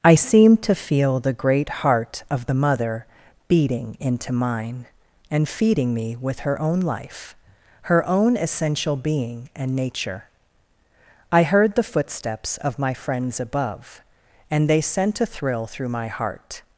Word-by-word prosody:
I 165 0 +10
seemed 220 +7 +8
to 200 - +3
feel 140 -5 +1
the 135 +2 -1
great 135 +4 +1
heart 120 -6 0
of 130 -4 -3
the 135 - -2
mother 120 -5 0 0.4
beating 130 -9 +1
into 125 -2 -3
mine, 120 -1 -3 0.4
and 150 0 0
feeding 215 - +1
me 115 0 -4
with 130 +1 -6
her 140 -1 -2
own 160 +3 0
life, 160 - -6 0.5
her 170 -1 +3
own 210 +7 +3
essential 155 -4 -1
being 130 -3 -4
and 130 -2 -3
nature. 130 -1 -4 1.1
I 170 0 +8
heard 200 +4 +4
the 240 - +3
footsteps 130 - -4
of 140 -3 -4
my 135 -2 -1
friends 125 -2 -4
above, 125 -2 -6 0.5
and 150 0 +1
they 155 0 +5
sent 190 +7 -1
a 235 - +2
thrill 125 - -4
through 125 +3 -7
my 115 -1 -4
heart. 110 - -8
135 Hz, 150 wpm, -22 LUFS, 120-160 Hz, 1.1 s, I